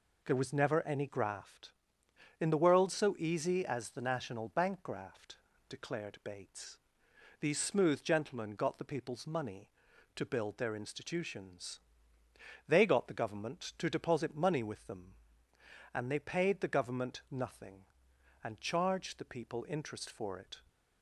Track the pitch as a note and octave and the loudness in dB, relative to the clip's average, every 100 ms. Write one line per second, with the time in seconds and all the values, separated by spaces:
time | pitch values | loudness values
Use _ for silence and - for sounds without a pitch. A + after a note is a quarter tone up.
0 | _ _ - C3 C3 C#3+ C#3+ D#3 D#3 C#3 | _ _ 0 2 2 2 4 4 2 -2
1 | C#3+ C3+ G#2 G2+ - - - _ _ _ | -2 0 0 -2 -10 -20 -20 _ _ _
2 | _ _ - _ D#3+ D#3 F3 F3+ F#3 - | _ _ -20 _ 0 6 8 8 6 4
3 | G#3 - D#3+ E3+ E3 F3+ D#3 B2 G#2+ - | 2 2 0 0 2 0 0 -4 -4 -4
4 | B2 B2+ - A#2 A2 - F#3 F#3+ - G2 | -2 -2 -4 -6 -2 0 0 -2 -8 -8
5 | F#2+ - - - _ _ _ - - A#2+ | -10 -16 -20 -20 _ _ _ -14 -6 -6
6 | G#2 - - G2+ F#2 - - - _ _ | -6 -10 -12 -12 -14 -16 -16 -18 _ _
7 | _ _ - - D3+ D3 - G3+ F3 C3+ | _ _ -20 -6 -4 -2 0 4 4 4
8 | - D#3+ D3 B2 G#2+ G#2 C3+ - - C#3 | 2 2 2 -6 -6 0 -2 -2 -8 -6
9 | C3 A#2+ D#3 D#3+ C3 F#2+ G#2+ _ _ - | -6 -8 -6 -4 -6 -10 -18 _ _ -20
10 | _ - - B2 G#2 - A#2+ G#2+ G#2+ - | _ -8 -4 -2 -2 -2 -4 -2 -8 -12
11 | - E3+ E3 A2 F#2+ F2+ - - _ _ | -6 -6 -6 -10 -14 -14 -14 -14 _ _
12 | _ _ _ _ - - - D#3+ G#3+ B2+ | _ _ _ _ -20 -20 4 6 8 6
13 | - B2+ A#2 G#2 A2 D#3 - - E3 D3 | 2 -4 -2 -2 -8 -8 -12 -4 -2 0
14 | - D#3+ D#3+ D3+ F#3 D#3 G#2+ G#2 - F#2+ | 2 2 2 0 2 2 -2 -8 -10 -14
15 | F#2 - - _ _ _ - - - C3+ | -14 -20 -20 _ _ _ -20 -20 -8 -6
16 | B2 C#3+ - F3+ F#3+ G3 D#3 D3 B2 B2+ | -2 -4 -2 2 2 2 2 2 2 -2
17 | B2+ - _ C3 B2 - G#2 F#2+ G2 _ | -4 -8 _ -6 -6 -8 -18 -18 -20 _
18 | _ _ _ _ A#2 G#2+ - E3+ F#3 F#3+ | _ _ _ _ -10 -8 0 2 2 0
19 | - - - B2 A2+ A#2 - D3+ D3 A#2 | -4 -12 -10 -10 -6 -6 -2 -6 -6 -10
20 | - - G#2+ F#2 - - _ _ _ _ | -12 -6 -6 -6 -10 -18 _ _ _ _